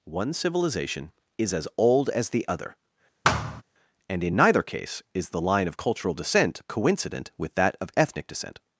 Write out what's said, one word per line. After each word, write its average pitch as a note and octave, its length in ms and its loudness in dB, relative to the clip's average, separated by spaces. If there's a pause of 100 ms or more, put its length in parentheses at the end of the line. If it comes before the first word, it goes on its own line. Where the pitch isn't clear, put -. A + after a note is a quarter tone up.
One F#2+ 300 -4
civilization C3+ 760 -2 (260)
is G#2 160 0
as D#2+ 140 -2 (100)
old B2 320 6
as A#2 200 -2
the - 180 -2
other; - 280 -6 (1300)
and F2+ 120 -2
in F2 140 0
neither C#3 300 6
case - 360 -10 (140)
is F2+ 140 -2
the F2 120 -2
line F#2 280 2
of D#2 80 -8
cultural G#2+ 360 -2
descent - 540 0
coincident A2+ 720 -2
with D#2+ 160 -6
that F#2 260 4
of F#2 160 -8
ethnic C#3+ 300 0
descent. - 320 -12 (220)